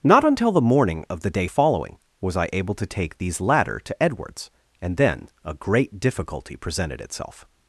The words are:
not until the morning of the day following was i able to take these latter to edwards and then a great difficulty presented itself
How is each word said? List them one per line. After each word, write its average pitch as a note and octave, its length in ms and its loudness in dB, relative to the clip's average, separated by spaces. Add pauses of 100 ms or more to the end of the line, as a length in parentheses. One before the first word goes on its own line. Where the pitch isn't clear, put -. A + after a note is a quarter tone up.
not B3 200 8
until B3+ 280 2
the F3 100 4
morning A2+ 500 4
of F2+ 80 -6
the G2+ 100 -2
day F#2 180 -2
following A#2+ 520 0 (240)
was F#2 160 -2
i E2+ 160 0
able F#2+ 220 -2
to G2+ 100 -6
take - 320 -6
these F2+ 240 -6
latter G2 400 0
to - 200 -6
edwards - 480 -4 (300)
and F2+ 160 -4
then F2+ 320 0 (160)
a D#2 100 -8
great G#2 460 -2
difficulty F2+ 560 -4
presented D#2 460 -6
itself - 440 -12 (240)